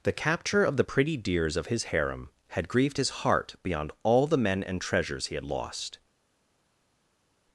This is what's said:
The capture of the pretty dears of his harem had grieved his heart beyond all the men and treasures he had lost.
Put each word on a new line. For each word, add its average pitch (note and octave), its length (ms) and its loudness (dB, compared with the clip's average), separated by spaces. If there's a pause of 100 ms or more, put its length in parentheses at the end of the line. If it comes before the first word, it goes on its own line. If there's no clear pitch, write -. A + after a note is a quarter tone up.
The - 200 -2
capture F3 400 2
of C#3+ 140 2
the A#2+ 60 4
pretty D3 360 2
dears E2+ 400 0
of D#2+ 80 -2
his A#2 200 -2
harem C2 440 -2 (200)
had F2+ 200 -4
grieved C#3 300 2
his C3+ 120 0
heart - 540 0
beyond D2+ 280 -2 (120)
all B2 240 4
the D#3 100 4
men G2 240 2
and F#2 180 -4
treasures D2 480 -2
he D2+ 80 -6
had C#2 100 -6
lost. C2 560 -6 (1600)